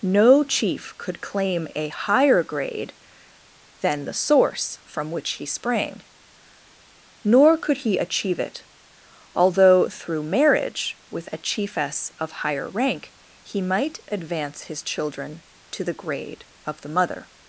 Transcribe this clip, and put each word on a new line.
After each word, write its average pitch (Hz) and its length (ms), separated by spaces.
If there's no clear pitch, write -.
No 220 420
chief - 540
could - 240
claim 185 540
a 156 140
higher 220 520
grade 143 540
than 147 240
the - 120
source - 680
from 156 280
which 165 220
he - 120
sprang; - 560
nor 269 320
could 320 300
he 202 140
achieve - 400
it, - 260
although 185 540
through 160 340
marriage 208 760
with 170 200
a 160 60
chiefess - 840
of 160 120
higher 147 360
rank 202 460
he - 160
might 196 480
advance 160 560
his - 180
children 151 600
to - 120
the 170 100
grade - 520
of 151 140
the 147 100
mother. 170 400